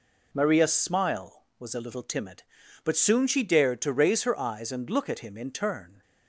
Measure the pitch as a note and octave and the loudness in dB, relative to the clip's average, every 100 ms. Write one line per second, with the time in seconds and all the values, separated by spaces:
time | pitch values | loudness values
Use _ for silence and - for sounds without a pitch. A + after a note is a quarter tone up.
0 | _ _ _ C#3 D3+ D#3 D#3 - - F#3 | _ _ _ 0 4 6 4 2 -2 0
1 | F#3 G#2+ F#2 - _ _ A#2+ A#2+ A#2 B2 | 0 -2 -6 -20 _ _ -10 -8 -8 -10
2 | A#2+ C3+ G2 F#2+ _ _ - - - D#3 | -6 -8 -8 -14 _ _ -20 -6 -2 2
3 | - A#3 C4 C#4+ G3+ D#3+ C3+ B2 D3+ B2+ | 4 4 2 0 4 4 4 0 -2 2
4 | D#3+ A3 B3 G#3+ B2+ G#2+ A#2 B2+ B2 B3 | 4 2 -2 -2 -4 -6 -8 -6 -2 -4
5 | - A#2+ A2+ G#2 C3 - G#3 C#3 E2+ G2+ | -2 -8 -8 -10 -10 -6 -6 -6 -14 -20
6 | _ _ | _ _